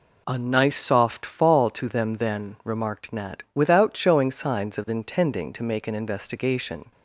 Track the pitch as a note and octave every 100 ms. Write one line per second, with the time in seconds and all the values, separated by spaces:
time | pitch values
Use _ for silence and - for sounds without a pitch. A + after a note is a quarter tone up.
0 | _ _ - C3 B2 C3 C#3 - - B2
1 | A#2 - - - D#3+ D#3 A#2 - A#2+ A#2+
2 | A2 A2 A2+ G#2 G2+ G2+ A#2 A2 A2 G#2
3 | - A2+ G2 E2+ - C#3+ D3 F3 G#3+ -
4 | F#3 D#3 C3 - C#3+ A2+ G#2 - G#2 A2+
5 | G#2+ - E3+ G#2 D#2 - A#2 A2 - G#2+
6 | A2 G2+ - - B2+ B2+ - D#2+ - _